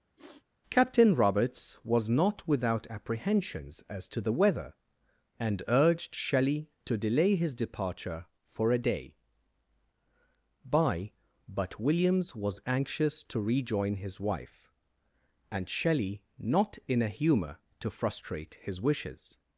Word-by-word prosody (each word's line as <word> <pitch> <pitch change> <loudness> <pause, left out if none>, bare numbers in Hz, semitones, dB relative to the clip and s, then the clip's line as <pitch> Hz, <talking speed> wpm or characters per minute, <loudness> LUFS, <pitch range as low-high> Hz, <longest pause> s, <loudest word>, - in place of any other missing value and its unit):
Captain 240 -5 +6
Roberts 105 +4 +2
was 115 -1 +1
not 180 - +2
without 120 -7 +1
apprehensions 115 - -3
as - - -8
to - - -4
the - - 0
weather, - - +2 0.7
and 105 -5 -1
urged 160 +7 +4
Shelley 145 +3 +1 0.2
to 115 - 0
delay 150 - +3
his 165 -5 0
departure 90 -7 -5 0.2
for 110 +2 0
a 125 - +4
day; 120 - -2 1.5
by 95 +5 +1 0.4
but - - -5
Williams 175 +4 +2
was 100 -3 -4
anxious 140 +4 0
to 115 - -4
rejoin 105 -3 0
his 95 0 -8
wife, 95 -11 -6 0.8
and 95 -1 -4
Shelley 105 - 0
not 200 - +1
in 125 -2 +2
a 110 - +1
humour 110 - +1 0.2
to - - -3
frustrate 75 +1 -5
his 95 -2 -6
wishes. 145 +2 -2
120 Hz, 120 wpm, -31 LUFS, 100-155 Hz, 1.5 s, Captain